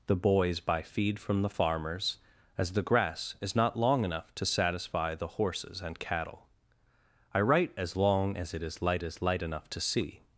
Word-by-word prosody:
The 100 - +4
boys 90 -2 +3
buy 85 -1 0
feed 105 +4 -2
from 100 -1 0
the 100 - +1
farmers, 80 +1 0 0.4
as 90 -1 -1
the 105 - +2
grass 95 - +1
is 100 -1 -4
not 115 +1 +3
long 120 +1 +4
enough 80 -3 -5
to - - -3
satisfy 85 -2 +1
the 80 - -6
horses 95 - -3
and 80 -1 -8
cattle. - - -5 0.9
I 100 - +4
write 170 +11 +5
as 90 -1 -4
long 100 0 +3
as 90 -2 -6
it 80 - -5
is 85 +1 -7
light 90 0 +1
is 85 +1 -8
light 90 -1 +1
enough 80 -2 -6
to - - -6
see. - - -1
90 Hz, 190 wpm, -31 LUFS, 85-100 Hz, 0.9 s, write